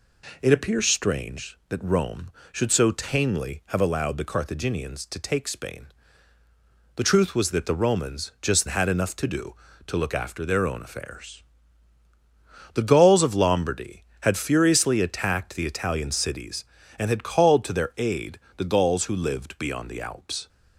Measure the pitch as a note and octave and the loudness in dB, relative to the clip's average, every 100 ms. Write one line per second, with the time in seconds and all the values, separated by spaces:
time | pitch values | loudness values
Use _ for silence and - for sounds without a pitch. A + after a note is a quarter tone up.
0 | _ _ - - C3 C#3 - A3+ A3 - | _ _ -20 0 4 4 4 0 2 2
1 | G#2 D2 A#1+ C2 - - _ F#2+ F#2 F2+ | 0 -2 -6 -10 -14 -18 _ -6 0 0
2 | B1+ A1 - - - - A#2+ - A2+ A2 | 0 -6 -14 -18 -16 -4 0 4 4 2
3 | - C#3 C#3 F2 C2 C#2+ - G2 F#2+ D#2+ | -2 0 2 0 -2 -8 -4 0 2 2
4 | D2+ D2 - - D2+ D#2 B2+ G2 C2 C#2 | -2 -4 -4 -4 -4 -4 -4 -4 -6 -10
5 | - F2+ - C#3+ - - G1+ G1+ C2+ _ | -12 -12 -4 -4 -4 -10 -10 -12 -20 _
6 | _ _ _ _ _ _ _ _ _ - | _ _ _ _ _ _ _ _ _ -2
7 | A#2 G2 F#2+ A#2+ G#2 F2 - E2 A#2 A2 | 4 4 4 2 2 0 0 0 2 0
8 | C#2 C#2 - _ - G2 - F2 F#2 F2+ | -2 -8 -12 _ 0 0 0 0 0 2
9 | F#2 - C3+ D#2+ - - - - - F2 | -2 -2 -4 -4 -8 -16 -20 -20 -6 -4
10 | D#2 C#2+ A#1+ - D#2+ F#2+ F2 A#1+ A1+ - | -2 -4 -6 -8 -2 0 0 -4 -10 -12
11 | G1+ - - - _ _ _ _ _ _ | -12 -16 -18 -20 _ _ _ _ _ _
12 | _ _ _ _ _ - - - A2 C#3+ | _ _ _ _ _ -20 -4 -4 4 8
13 | F3 F#3+ D#3 G2+ F#2 F2+ D#2 B1+ B1 - | 8 6 2 2 4 2 0 -6 -12 -16
14 | _ _ A2 G2 - D#3 E3 D#3+ C3+ A#2+ | _ _ 0 0 0 4 4 4 2 0
15 | F2+ - G#2 F2+ - - D#2 - F#2+ A2+ | 0 -2 -2 -2 -4 -6 -6 -4 -4 -2
16 | C#2+ - - D2+ A#1+ - - _ - - | -2 -4 -4 -6 -10 -14 -14 _ -20 -6
17 | G#2+ A2+ - - E3+ D3 - F2+ D#2+ - | -2 -2 0 4 6 6 2 -2 -2 -2
18 | A#2 D#2+ G#1+ - _ - F#2 G2+ F2+ F2+ | -2 -2 -6 -14 _ -6 0 2 4 2
19 | - G2 D#2+ C2 C2 - D2+ B1+ A#1+ A#1+ | -2 -2 -2 -4 -8 -8 -6 -6 -8 -10
20 | A1+ - - - - _ _ | -10 -12 -10 -10 -10 _ _